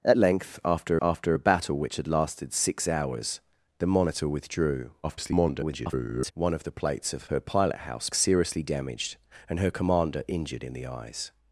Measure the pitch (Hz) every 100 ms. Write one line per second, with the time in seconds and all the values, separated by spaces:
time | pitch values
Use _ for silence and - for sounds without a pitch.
0 | - 120 92 95 - - - 85 - 82
1 | 85 82 87 78 101 90 - 71 71 -
2 | 78 78 78 - 65 - - - 87 80
3 | 69 60 58 - _ _ _ _ 90 95
4 | 87 - 76 73 - - 78 67 62 _
5 | 78 - - 87 85 67 78 69 - 65
6 | 58 60 65 82 87 80 82 - 76 67
7 | - 67 - 71 - 98 95 - - 60
8 | - - - 92 85 85 78 71 65 58
9 | - - _ - - 85 95 - 92 90
10 | 82 71 - 87 73 60 62 64 64 62
11 | 55 - - _ _